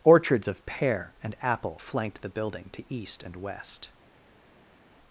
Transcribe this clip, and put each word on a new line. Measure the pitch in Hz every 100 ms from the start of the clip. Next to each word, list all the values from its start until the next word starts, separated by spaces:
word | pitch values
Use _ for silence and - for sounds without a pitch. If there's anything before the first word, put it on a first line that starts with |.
Orchards | 156 165 - 123 104
of | 92
pear | - - 139 101 87 -
and | 113 -
apple | 127 113 98
flanked | 80 - 131 110 -
the | 104
building | 107 107 90 92
to | - -
east | 127 98 -
and | 92
west. | 90 98 95 - - - - - - - - - - - - - - -